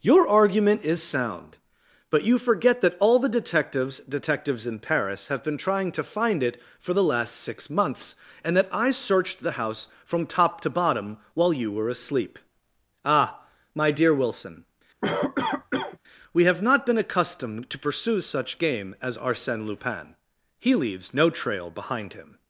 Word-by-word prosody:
"Your 340 - +7
argument 210 0 +4
is 165 +1 +6
sound, 130 -9 +1 0.5
but 155 -2 +1
you 245 +2 +3
forget 245 +1 +2
that 175 -1 +2
all 230 +5 +5
the 275 +2 0
detectives 145 - -1
detectives 140 -3 -4
in 115 -3 -6
Paris 100 -6 -1
have 140 -2 -4
been 155 -1 -4
trying 190 +2 -2
to 155 - -4
find 215 -2 -2
it 120 -1 -2 0.2
for 180 0 -4
the 200 - +3
last 120 -7 +2
six - - +1
months, - - -1 0.3
and 170 +3 0
that 190 - +4
I 235 +3 +1
searched 195 -9 +3
the 165 -6 -4
house 110 0 -4 0.2
from 170 -1 -3
top 170 +1 +1
to - - -3
bottom 110 - -2
while 170 +1 +2
you 115 -8 -4
were 110 +2 -3
asleep. 120 -1 +1 0.6
Ah! - - +2 0.3
my 155 0 +2
dear 160 +1 +3
Wilson, 135 -2 -3 1.7
we 175 - +4
have 180 0 +3
not 260 +4 +4
been 240 -1 +1
accustomed 175 - -1
to 150 - -4
pursue 185 +9 +1
such - - 0
game 110 - -3
as 125 -2 -4
Arsène 120 -2 -1
Lupin. 105 -1 -8 0.4
He 260 +2 +3
leaves 95 - -4
no 155 +5 +4
trail 90 - -3
behind 85 - -8
him." - - -21
160 Hz, 165 wpm, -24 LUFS, 125-195 Hz, 1.7 s, Your